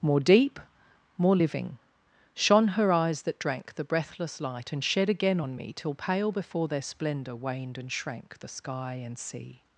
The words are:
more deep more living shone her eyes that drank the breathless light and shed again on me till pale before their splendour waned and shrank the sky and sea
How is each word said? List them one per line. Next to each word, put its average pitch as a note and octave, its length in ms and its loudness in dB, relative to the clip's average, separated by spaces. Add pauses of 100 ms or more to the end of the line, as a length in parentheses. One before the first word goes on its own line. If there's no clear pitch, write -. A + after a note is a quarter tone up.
more D3 160 4
deep G3 400 6 (600)
more F#3+ 180 4
living D3 440 0 (540)
shone G#3+ 360 6
her F#3+ 240 2
eyes E3 300 2
that - 160 -4
drank - 360 -6
the D#3 80 -6
breathless D#3+ 560 -4
light B2+ 320 -6
and C#3+ 120 -4
shed G3 260 2
again F#3+ 320 2
on C3 180 -4
me - 200 -10
till D3 200 -6
pale G3 380 -2
before E3+ 340 -2
their D3 160 -2
splendour C#3 540 -6
waned C3 420 -6
and C3 140 -10
shrank - 480 -10
the - 80 -14
sky C3 460 -8
and A#2+ 220 -10
sea B2 480 -12 (140)